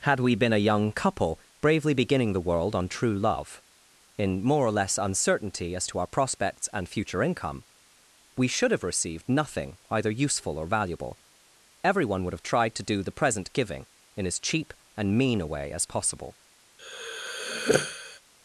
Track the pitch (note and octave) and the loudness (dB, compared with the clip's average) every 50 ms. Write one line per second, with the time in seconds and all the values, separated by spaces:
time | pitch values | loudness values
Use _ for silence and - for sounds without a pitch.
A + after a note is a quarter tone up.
0 | - D3 C#3 B2+ B2 B2 A#2+ G2 B2 A#2 A2 G#2 G2+ G#2+ G#2+ G#2 G#2 G#2+ G#2+ - | 2 2 2 4 4 2 4 4 4 4 4 4 6 4 4 4 2 0 -2 0
1 | - G3 - - G2 E2 D#2+ - - _ _ _ - D3+ D#3+ D#3+ D3 D3+ D3 B2 | 0 0 2 2 0 0 0 -6 -10 _ _ _ 2 4 4 4 4 2 2 2
2 | B2 - C#3+ C3 B2 G#2+ F#2 F#2+ E2 F2+ E2+ E2+ E2 G#2 G#2+ F#2+ F2+ F#2 - - | 4 4 4 4 4 4 2 2 2 2 2 2 2 2 2 0 -2 -2 -2 0
3 | B2+ A#2 G#2 G2 G#2 A2 F2 D#2 D2 - - - _ _ _ _ _ _ _ _ | 0 2 2 2 2 2 2 0 -4 -10 -16 -20 _ _ _ _ _ _ _ _
4 | _ _ _ - G#2 F#2+ F#2 G2 F#2+ B2+ D3 D3+ C3 A2+ G#2 G#2 G2 F#2+ - - | _ _ _ -2 0 0 0 2 2 2 4 4 2 2 2 2 0 0 0 -2
5 | G2+ G2 F#2+ - - G3 F#3 - - G2 - - F2+ E2+ F2 F2+ - - - F#2+ | 0 0 0 0 2 2 0 0 -2 -6 -6 -6 -6 -6 -4 -4 -6 -4 -2 -4
6 | F2+ - - C#3 C3+ C3 - _ G2 F2+ - - - - - G#2 F2+ - - A2+ | -4 -2 0 0 0 0 0 _ -2 -2 -2 -4 -10 -6 -4 -6 -6 -4 -4 -4
7 | G2 - - F2+ A#2+ E3+ F3+ - - D#2+ C#2 C2+ - _ _ _ _ _ _ _ | -4 -2 -2 0 0 0 -2 -4 -6 -8 -8 -8 -14 _ _ _ _ _ _ _
8 | _ _ _ _ _ _ _ B2+ B2+ B2 - - A#3+ B3+ A3 C#3+ - F2+ - - | _ _ _ _ _ _ _ 0 0 0 2 0 2 2 0 0 -2 -2 -2 -2
9 | - F2+ D#2+ E2 - - B2 D3 D3+ - - - C#2+ C#2 F2 - _ _ A2 A2 | -2 -4 -6 -6 -2 0 0 0 0 -2 -4 -6 -6 -6 -12 -18 _ _ -2 0
10 | G#2 G#2+ A2 A#2+ C#3+ C#3 - - - F#2+ D2+ D#2 D#2+ E2 G#2+ A2 G#2 F2+ D#2+ - | 0 0 0 2 0 0 0 -2 -2 -4 -4 -4 -2 0 0 0 0 -2 -4 -6
11 | D2 A#1+ - _ _ _ _ _ _ _ _ _ _ _ _ _ - F3 G3 G3 | -6 -10 -10 _ _ _ _ _ _ _ _ _ _ _ _ _ 0 2 2 2
12 | D3+ G2+ G2 F#2 F#2 F2+ E2+ E2+ - - - A#2+ A#2 A2+ - - G2+ - G#2+ G2 | 2 2 0 0 0 -2 -4 -6 -4 0 2 2 2 2 0 -6 -2 0 0 0
13 | F#2 G2+ - - D#3 C#3 A2+ G#2 F2+ - _ D3+ B2 G#2 D2 C2+ - _ _ _ | 0 -4 -2 0 0 0 0 0 -4 -4 _ -2 -2 -2 -4 -10 -12 _ _ _
14 | _ _ _ - F#2+ F2+ - - - - - D#3 G2 _ - _ _ _ _ G#2+ | _ _ _ -4 -2 -2 -2 -2 -2 -2 -2 -2 -4 _ -16 _ _ _ _ -2
15 | G#2 G2 G2+ A#2 C3+ C3 A#2+ G2+ E2 D2+ D#2 C#2+ C#2+ C#2+ - E2+ - - - A2 | 0 2 4 4 4 4 2 0 0 -2 -4 -6 -6 -6 -4 -6 -6 -4 -4 -4
16 | - - - C2 - - - _ - _ _ _ _ _ _ - - - - - | -4 -4 -6 -6 -14 -14 -16 _ -20 _ _ _ _ _ _ -20 -20 -18 -16 -14
17 | - - - - - - - - - - - - - - - - - - - - | -14 -12 -12 -12 -10 -10 -10 -10 -10 -8 -8 -4 0 2 2 2 2 -2 -10 -14
18 | - - - - _ _ - _ | -16 -18 -20 -20 _ _ -20 _